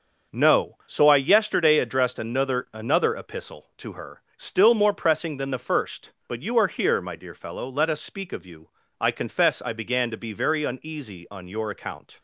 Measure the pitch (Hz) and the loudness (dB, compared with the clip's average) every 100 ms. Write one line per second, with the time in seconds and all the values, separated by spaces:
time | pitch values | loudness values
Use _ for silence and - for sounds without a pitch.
0 | _ _ _ 117 151 123 80 _ _ - | _ _ _ 2 6 6 2 _ _ 4
1 | 147 143 139 208 208 185 160 156 120 131 | 6 6 6 4 4 2 4 4 2 0
2 | 127 - 113 127 135 127 - 110 113 165 | 0 0 -4 -2 0 -2 -4 -8 0 2
3 | 151 98 - 95 - 76 _ _ 113 90 | 2 -2 -6 -8 -8 -16 _ _ -12 -10
4 | 76 73 _ - - - 208 226 208 - | -12 -14 _ -12 -4 4 6 6 2 2
5 | 165 151 165 139 139 131 - 170 - - | 2 2 -2 -4 -4 -4 0 0 0 -10
6 | - _ _ 120 165 240 196 - 185 107 | -16 _ _ -6 0 2 2 0 2 2
7 | 90 82 90 80 85 92 127 131 160 151 | -2 -8 -12 -10 -8 -6 -4 0 0 -2
8 | - 196 190 101 90 80 80 _ _ _ | -6 -10 -8 -8 -10 -16 -18 _ _ _
9 | 120 - 120 - 170 - 95 110 101 123 | -2 -2 -6 2 0 0 -8 -6 -4 -2
10 | 120 110 113 101 131 156 143 127 160 156 | -2 -4 -8 -4 -2 0 -4 -6 -8 -10
11 | 113 90 87 101 90 104 107 101 101 76 | -8 -12 -10 -12 -8 -6 -6 -6 -8 -10
12 | - - | -16 -20